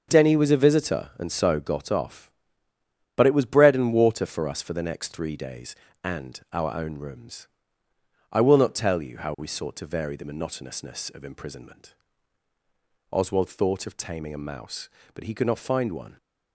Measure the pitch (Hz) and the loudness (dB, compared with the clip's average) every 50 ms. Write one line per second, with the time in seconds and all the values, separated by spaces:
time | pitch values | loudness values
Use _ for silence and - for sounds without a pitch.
0 | _ _ - 156 156 156 156 151 147 143 147 131 135 147 147 156 - - - 57 | _ _ 6 8 8 8 6 4 4 4 4 6 6 6 6 4 0 0 -4 -4
1 | - - - - - 85 - - - 90 78 76 71 - 76 71 - - 107 87 | -4 -10 -10 -10 -8 -8 -2 0 2 2 2 0 -2 -4 -6 -6 -4 -4 -4 -4
2 | 64 - - - - _ _ _ _ _ _ _ _ _ _ _ _ _ _ _ | -4 -6 -12 -20 -20 _ _ _ _ _ _ _ _ _ _ _ _ _ _ _
3 | _ _ _ - 123 135 147 143 131 - - 143 147 147 135 127 127 120 113 113 | _ _ _ 4 4 4 4 4 0 4 6 8 8 8 8 6 0 2 4 6
4 | 117 113 110 - 92 - - - 80 73 71 - - - 85 85 85 85 82 - | 4 4 4 0 -6 -4 -4 -4 -4 -4 -4 -8 -8 -6 -6 -4 -4 -4 -6 -8
5 | - - - - 82 78 78 - 69 65 64 60 60 - - _ _ _ _ _ | -10 -14 -8 -8 -6 -6 -6 -8 -10 -12 -12 -12 -14 -16 -18 _ _ _ _ _
6 | - 90 90 76 65 64 58 - _ _ - 85 82 69 - 82 80 78 76 71 | -8 -8 -8 -8 -10 -12 -16 -18 _ _ -6 -4 -4 -4 -4 -4 -6 -6 -8 -10
7 | 73 71 67 62 58 58 - - - _ _ _ _ _ _ _ _ _ _ _ | -12 -12 -12 -16 -18 -18 -18 -20 -20 _ _ _ _ _ _ _ _ _ _ _
8 | _ _ _ _ _ _ - 107 117 135 147 139 131 - - - 120 101 92 85 | _ _ _ _ _ _ 0 4 6 8 8 8 6 2 0 -2 0 0 0 0
9 | 73 64 58 55 - 76 76 - 78 78 - - 85 71 - - 92 73 82 82 | -4 -8 -12 -10 -8 -8 -8 -8 -8 -10 -8 -8 -8 -8 -8 -10 -10 -6 -4 -4
10 | 78 73 71 67 71 71 73 78 85 76 - - 69 64 - - - 65 - - | -4 -4 -8 -10 -10 -12 -8 -8 -8 -8 -8 -12 -14 -12 -12 -12 -14 -12 -12 -12
11 | - - - 71 69 69 67 - - 73 67 65 60 - - _ - - _ _ | -14 -12 -14 -14 -14 -14 -14 -12 -12 -12 -12 -14 -18 -20 -20 _ -20 -20 _ _
12 | _ _ _ _ _ _ _ _ _ _ _ _ _ _ _ _ _ _ _ _ | _ _ _ _ _ _ _ _ _ _ _ _ _ _ _ _ _ _ _ _
13 | _ _ - 95 95 - 101 95 92 - - - 101 95 98 95 - 104 - - | _ _ -2 -2 -2 0 0 -2 -2 -2 -2 -2 0 0 0 -4 -6 -12 -12 -12
14 | - - 85 80 78 76 76 73 71 73 71 62 57 - - - - - _ _ | -10 -10 -8 -8 -8 -10 -10 -10 -10 -10 -10 -12 -12 -14 -14 -16 -16 -18 _ _
15 | _ _ _ - - 107 110 - 120 117 117 - - - 131 131 123 110 85 69 | _ _ _ -14 -10 -10 -6 -2 -2 -2 -2 -4 -2 -2 -2 -2 -2 -4 -6 -8
16 | 58 53 - _ _ _ _ _ _ _ | -12 -14 -20 _ _ _ _ _ _ _